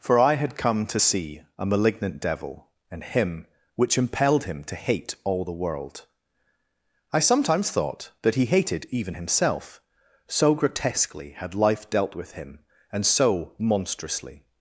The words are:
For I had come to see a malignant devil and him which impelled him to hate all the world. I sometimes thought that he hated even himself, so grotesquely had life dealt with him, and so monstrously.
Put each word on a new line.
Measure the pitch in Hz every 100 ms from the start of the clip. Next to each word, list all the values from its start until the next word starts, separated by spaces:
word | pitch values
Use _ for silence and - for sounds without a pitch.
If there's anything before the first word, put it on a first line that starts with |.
For | - 120
I | 131
had | 151 143 -
come | 120 110 107
to | 110
see | - 98 78 73 _ -
a |
malignant | 98 101 110 104 98 71
devil | 87 78 73 69 _ _ _
and | 85
him | - 127 95 82 - _ _
which | - 123 -
impelled | 123 - 139 147
him | - 73
to | 73 -
hate | - 104 - -
all | 98 92
the | 90
world. | 85 87 73 69 - _ _ _ _ _ _ _ _ _ _ _
I | 156
sometimes | - 254 262 165 202
thought | - 73 - - _
that | -
he | 131
hated | 123 185 - 82 -
even | 120 95
himself, | 85 85 - 165 73 - - _ _ _ _ _
so | - 151
grotesquely | 151 143 - 131 - - 76 73
had | - 90
life | 95 107 107 -
dealt | 101 98
with | 85 85
him, | - 69 71 _ _ _
and | 104 104
so | - 127 92 73 -
monstrously. | 110 101 90 - 76 - 65 71 _ _